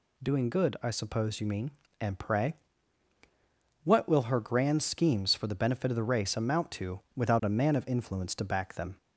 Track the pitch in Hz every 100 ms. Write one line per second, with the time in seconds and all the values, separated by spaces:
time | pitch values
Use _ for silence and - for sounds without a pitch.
0 | _ _ 135 139 120 180 170 - 123 -
1 | 107 113 110 - 107 101 135 - _ _
2 | 107 95 - 107 127 - _ _ _ _
3 | _ _ _ _ _ _ _ _ 151 220
4 | - 151 117 127 107 120 139 151 - -
5 | 170 110 95 - 107 98 117 127 131 117
6 | 110 123 98 - 113 160 165 - 92 92
7 | _ - 120 117 104 107 147 151 - 123
8 | - 95 90 - 98 95 92 - 87 90
9 | _